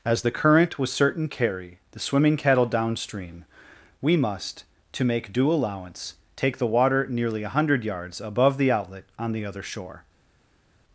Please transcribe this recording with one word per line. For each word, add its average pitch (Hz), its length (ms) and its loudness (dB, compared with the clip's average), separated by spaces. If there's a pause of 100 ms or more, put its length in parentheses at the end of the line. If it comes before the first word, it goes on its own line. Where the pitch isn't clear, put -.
As 117 200 0
the 120 80 2
current 160 480 4
was 131 120 -2
certain 156 360 0
carry 92 500 -4 (140)
the - 80 -16
swimming 151 360 2
cattle 131 300 4
downstream, 110 800 -4 (560)
we 170 160 2
must, 107 460 -4 (300)
to - 100 -4
make 117 280 -2
due 131 200 2
allowance, 101 640 -4 (200)
take 135 220 0
the 127 80 0
water 131 420 2
nearly 117 360 -2
a 101 60 -6
hundred 143 340 2
yards 90 360 -8
above 123 380 2
the 135 140 2
outlet 95 320 -4 (160)
on 117 120 -4
the 110 140 -4
other 98 160 -8
shore. 92 420 -12 (920)